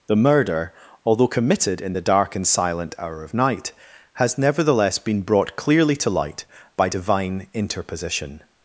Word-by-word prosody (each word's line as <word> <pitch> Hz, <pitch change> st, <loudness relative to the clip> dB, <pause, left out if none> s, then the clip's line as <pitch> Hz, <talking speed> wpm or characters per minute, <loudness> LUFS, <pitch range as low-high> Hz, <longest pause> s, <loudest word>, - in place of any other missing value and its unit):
The 105 Hz, -, +2 dB
murder, 110 Hz, -, +3 dB, 0.3 s
although 115 Hz, +2 st, +4 dB
committed 125 Hz, -, +1 dB
in 95 Hz, -1 st, -6 dB
the 95 Hz, -, -3 dB
dark 100 Hz, +3 st, +2 dB
and 95 Hz, -3 st, -4 dB
silent 85 Hz, -1 st, +1 dB
hour 80 Hz, -2 st, -9 dB
of 80 Hz, -, -15 dB
night, -, -, 0 dB, 0.4 s
has 125 Hz, 0 st, 0 dB
nevertheless 135 Hz, -, +2 dB
been 105 Hz, -2 st, -3 dB
brought 100 Hz, +1 st, +1 dB
clearly 150 Hz, -1 st, +3 dB
to -, -, 0 dB
light -, -, -4 dB, 0.3 s
by -, -, +2 dB
Divine 95 Hz, 0 st, -2 dB
interposition. 75 Hz, -8 st, -5 dB
100 Hz, 155 wpm, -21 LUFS, 90-125 Hz, 0.4 s, although